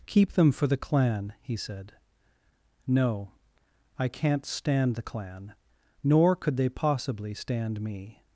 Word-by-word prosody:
"Keep 200 -2 +4
them 165 -5 +7
for 145 +2 0
the 140 0 +2
clan," 115 -8 0
he 120 - -5
said. 100 -1 -9 0.9
"No, 125 -6 +1 0.7
I 130 - +1
can't 145 +2 -1
stand 135 -4 0
the 115 - -7
clan, 100 -2 -10 0.5
nor 160 +6 +6
could 150 -6 -2
they 130 -1 +2
possibly 125 -7 -2
stand 115 -2 -4
me. 105 -1 -9
125 Hz, 135 wpm, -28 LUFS, 105-145 Hz, 0.9 s, them